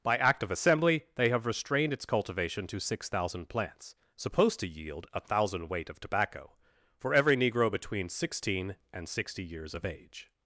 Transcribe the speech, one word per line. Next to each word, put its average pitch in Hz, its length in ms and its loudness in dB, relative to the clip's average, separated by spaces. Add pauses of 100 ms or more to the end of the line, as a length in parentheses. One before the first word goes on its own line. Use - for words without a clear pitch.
By 117 140 2
act 131 240 4
of 101 80 -4
assembly, 160 640 4
they 120 160 4
have 120 160 2
restrained 143 480 0
its - 120 -6
cultivation 95 640 -2
to 101 120 -6
six - 280 -6
thousand 90 420 -4
plants, - 460 -6 (200)
supposed - 460 2
to 98 60 -4
yield 78 460 -10
a - 60 -4
thousand 95 500 0
weight 87 220 -4
of - 80 -16
tobacco, 98 560 -2 (420)
for 131 160 -4
every 143 240 6
negro 120 320 4
between 98 400 -4
sixteen 98 680 -4 (140)
and 87 160 -10
sixty - 360 -8
years 80 320 -10
of 85 100 -8
age. - 460 -10 (140)